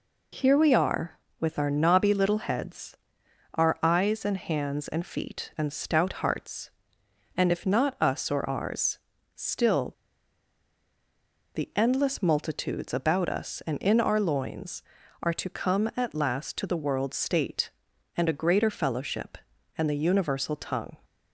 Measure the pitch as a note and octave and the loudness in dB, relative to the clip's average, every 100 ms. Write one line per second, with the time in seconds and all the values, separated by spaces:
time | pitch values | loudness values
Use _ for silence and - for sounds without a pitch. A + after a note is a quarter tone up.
0 | _ _ _ - C4 C#4+ D#4 G#3 C#3+ - | _ _ _ 0 4 6 6 4 4 0
1 | E3+ - _ _ D#3+ - C#3+ C#3+ E3 F#3 | -4 -10 _ _ -4 0 0 2 4 6
2 | G3+ G3+ G3 G#3+ - B2 - - - - | 4 2 2 0 -2 -4 -6 -12 -18 -20
3 | _ _ _ _ _ - D#3+ - D#3+ F3 | _ _ _ _ _ 2 2 2 2 2
4 | G3+ A3 G3+ F#3+ - D#3 C#3+ C#3+ - E3 | 2 0 -2 -4 -2 -2 0 -4 -2 -4
5 | F3 - - - - - D3+ - - D#3+ | -4 -6 -6 -8 -10 -4 -4 -4 -2 0
6 | F#3 - - - - - - _ _ _ | 0 -2 -2 -2 -6 -14 -16 _ _ _
7 | _ _ _ - F3+ E3+ F#3+ G#3 C#4 - | _ _ _ 0 2 2 2 2 0 0
8 | D3+ C#3 - C#3+ - C3+ - - - - | 0 0 -2 -2 -2 -4 -4 -4 -4 -6
9 | _ _ _ - - - A#3 D#3+ B2+ _ | _ _ _ -12 -10 0 2 2 -2 _
10 | _ _ _ _ _ _ _ _ _ _ | _ _ _ _ _ _ _ _ _ _
11 | _ _ _ _ _ - - - A#3 C4 | _ _ _ _ _ -6 -2 2 2 2
12 | C#4 - F3 D3+ - D3+ - A#2+ - C3 | 0 2 2 2 0 -4 -4 -4 -4 -2
13 | D#3 F#3 F3+ - - - - D3+ - A3+ | 0 0 0 -4 -6 -8 -4 0 2 4
14 | A3 G#3+ F#3+ C#3+ B2+ - - - _ _ | 4 2 2 0 -2 -8 -12 -14 _ _
15 | - _ - E3 - - F#3 G3 A3 - | -20 _ -4 -2 -6 -4 0 0 0 -2
16 | B3+ D3+ C#3+ B2+ - - F3+ E3+ D3 C3+ | -4 0 0 -2 -6 -6 -2 -2 0 0
17 | C3+ - - E3+ C#3+ - - _ _ _ | -2 -4 -2 0 0 -4 -6 _ _ _
18 | _ - E3 C#3+ E3 F#3+ A3 - D3 A#2+ | _ 0 0 2 2 4 2 0 -2 0
19 | C#3 - - - _ _ _ - D#3 D3 | -4 -8 -8 -14 _ _ _ -2 0 2
20 | D#3+ G3 F3 C3+ - D3 - B2 - - | 2 2 2 -2 -2 -6 -4 -6 -6 -14
21 | _ _ _ | _ _ _